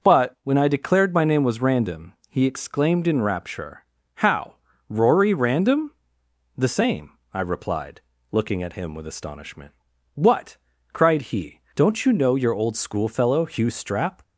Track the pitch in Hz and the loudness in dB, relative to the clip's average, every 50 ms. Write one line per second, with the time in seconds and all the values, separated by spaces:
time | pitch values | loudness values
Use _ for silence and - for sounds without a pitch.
0 | _ 202 170 139 127 - _ _ _ 139 139 139 143 143 143 139 - - 185 190 | _ 6 6 6 4 0 _ _ _ 0 2 2 4 2 0 0 0 2 2 2
1 | 196 190 175 170 156 156 151 151 139 123 113 110 127 131 131 123 113 92 82 80 | 2 2 2 2 2 4 2 2 2 0 0 0 0 2 2 2 0 -2 -4 -8
2 | 82 90 _ _ _ _ _ 131 131 131 127 - - - - 143 143 160 175 175 | -12 -18 _ _ _ _ _ 0 0 0 -2 -6 -14 -8 -2 0 0 2 2 0
3 | 165 170 156 127 107 104 95 85 - - - - 76 73 76 - _ _ _ _ | 0 0 0 0 0 0 -2 -4 -6 -12 -12 -12 -12 -12 -16 -20 _ _ _ _
4 | _ _ _ - - 208 151 85 - - - _ _ _ _ _ _ _ 107 107 | _ _ _ -2 0 0 0 0 -6 -10 -18 _ _ _ _ _ _ _ 0 2
5 | 113 117 147 190 196 214 202 147 123 120 127 160 190 233 269 302 311 294 _ _ | 4 4 4 4 4 2 2 2 0 0 2 2 2 2 2 0 -2 -6 _ _
6 | _ _ _ _ _ _ _ _ _ _ _ 131 127 123 - - 226 254 135 78 | _ _ _ _ _ _ _ _ _ _ _ -2 -2 -2 0 0 0 0 -2 -4
7 | 73 - _ _ _ _ - 95 92 87 87 - - 110 87 78 71 71 - - | -8 -16 _ _ _ _ -6 -6 -2 -2 -4 -4 -4 -6 -6 -6 -6 -10 -16 -20
8 | _ _ _ _ _ _ - 110 107 - 104 90 87 87 - 98 90 82 78 80 | _ _ _ _ _ _ -2 -2 -2 0 -4 -4 -4 -6 -8 -8 -10 -8 -10 -10
9 | 78 78 - - - 76 73 71 73 - - - 71 71 _ _ _ _ _ _ | -12 -12 -12 -10 -12 -12 -12 -12 -16 -18 -18 -18 -20 -20 _ _ _ _ _ _
10 | _ _ _ 143 151 220 - - - - - _ _ _ _ _ _ _ - - | _ _ _ 2 2 2 2 2 -4 -16 -20 _ _ _ _ _ _ _ 0 2
11 | 165 165 160 151 127 - - 101 82 - - _ _ _ _ - 147 214 220 - | 2 4 4 2 -2 -4 -6 -6 -6 -8 -14 _ _ _ _ 2 2 2 2 0
12 | - 269 240 170 135 127 127 135 127 117 110 101 110 117 110 - - - - 101 | 0 0 2 2 2 2 2 2 0 0 0 0 -2 -2 -2 -6 -10 -4 -2 -2
13 | 107 107 - - 123 120 135 160 165 156 - - 113 120 - - - - 101 104 | -2 -2 0 0 0 2 2 0 -2 -4 -2 -2 -2 -2 -2 -6 -8 -6 -4 -4
14 | 143 185 - _ _ _ _ | -4 -4 -8 _ _ _ _